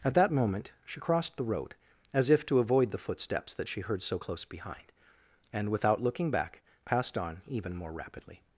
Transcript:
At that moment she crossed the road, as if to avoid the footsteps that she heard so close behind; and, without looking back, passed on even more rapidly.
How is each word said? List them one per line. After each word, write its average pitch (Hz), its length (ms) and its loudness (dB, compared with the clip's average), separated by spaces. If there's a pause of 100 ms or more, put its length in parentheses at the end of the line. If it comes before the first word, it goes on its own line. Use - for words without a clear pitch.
At 131 120 2
that 180 160 6
moment 113 400 0 (140)
she - 140 -12
crossed 165 380 -2
the 135 60 -4
road, 101 320 -4 (380)
as 135 160 4
if 151 160 6
to 135 140 4
avoid 123 320 4
the 110 60 -6
footsteps - 560 -4
that - 140 -6
she - 140 -6
heard 95 220 -4
so 92 160 -2
close - 280 -6
behind; - 480 -12 (580)
and, 104 160 -2
without 107 340 2
looking 135 300 0
back, 82 300 -2 (240)
passed - 320 0
on 85 300 -4
even 92 280 -4
more 87 160 -8
rapidly. - 500 -12 (160)